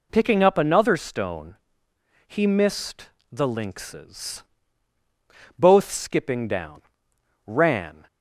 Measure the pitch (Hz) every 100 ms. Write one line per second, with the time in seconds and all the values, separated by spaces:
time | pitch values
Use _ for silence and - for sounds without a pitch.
0 | _ 220 226 202 190 185 151 175 226 170
1 | - - 92 82 78 - _ _ _ _
2 | _ _ _ - 208 196 202 - - -
3 | - _ _ 123 139 113 104 - - 78
4 | 82 90 - - _ _ _ _ _ _
5 | _ _ _ - - - 175 196 - -
6 | - 165 - 123 113 98 78 73 _ _
7 | _ _ _ _ - 117 165 117 82 76
8 | _ _